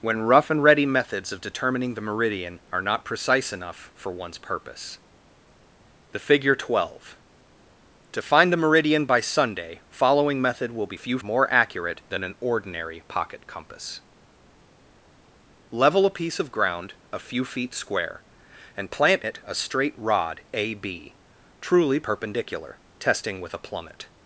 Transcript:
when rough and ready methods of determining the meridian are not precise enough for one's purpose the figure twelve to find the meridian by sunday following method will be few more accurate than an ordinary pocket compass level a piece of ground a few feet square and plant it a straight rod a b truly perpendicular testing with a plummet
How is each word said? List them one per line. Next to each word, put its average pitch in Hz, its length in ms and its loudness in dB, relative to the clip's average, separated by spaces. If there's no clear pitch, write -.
when 110 220 0
rough 127 260 6
and 151 140 2
ready 147 240 8
methods 120 440 -2
of 95 100 -10
determining 127 520 -4
the 110 80 -8
meridian 107 600 -4
are 90 100 -2
not 104 220 -2
precise 127 480 0
enough 90 420 -12
for 92 200 -8
one's 87 240 -10
purpose - 640 -10
the 104 80 -8
figure 139 360 4
twelve - 640 -2
to 110 80 -2
find 170 280 6
the 175 80 2
meridian 156 460 4
by 123 160 4
sunday 92 680 -2
following 143 500 2
method 123 320 -2
will 110 140 -4
be 92 100 -10
few 123 300 -4
more 113 280 0
accurate 92 580 0
than 95 160 -4
an 92 160 -8
ordinary 87 680 -4
pocket - 400 -6
compass - 540 -14
level 147 340 4
a 196 60 2
piece 170 300 -6
of 147 100 -4
ground 92 440 -2
a 101 60 -6
few 123 260 -4
feet 123 280 -6
square - 520 -6
and 98 160 -8
plant 180 320 2
it - 220 -6
a 95 80 -10
straight 139 420 -2
rod 98 460 0
a 110 220 -2
b 95 420 -10
truly 156 360 4
perpendicular 104 800 -6
testing 104 400 0
with 87 140 -8
a 95 40 -10
plummet - 500 -12